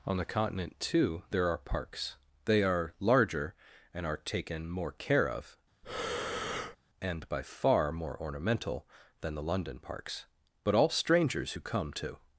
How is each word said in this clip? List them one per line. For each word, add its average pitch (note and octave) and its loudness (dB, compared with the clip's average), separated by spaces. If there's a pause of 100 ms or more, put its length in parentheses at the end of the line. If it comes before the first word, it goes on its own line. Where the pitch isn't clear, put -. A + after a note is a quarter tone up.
On G2 0
the F2+ -2
Continent, F#2 -2
too, G2 2
there F#2 2
are E2+ 0
parks; - -4 (280)
they G#2+ 6
are F2 2
larger, F#2+ 2 (380)
and F2 -4
are D2+ 0
taken E2 -6
more F2 -4
care C3 2
of, A1+ -8 (1400)
and E2+ -4
by C#2 -2
far E2+ 2
more D#2+ -6
ornamental D2+ -2 (360)
than D#2 -4
the D#2 -4
London E2+ -2
parks. - -10 (400)
But G2+ 4
all C#3+ 6
strangers - 2
who E2+ -8
come F2 -4
to C#2+ -6 (180)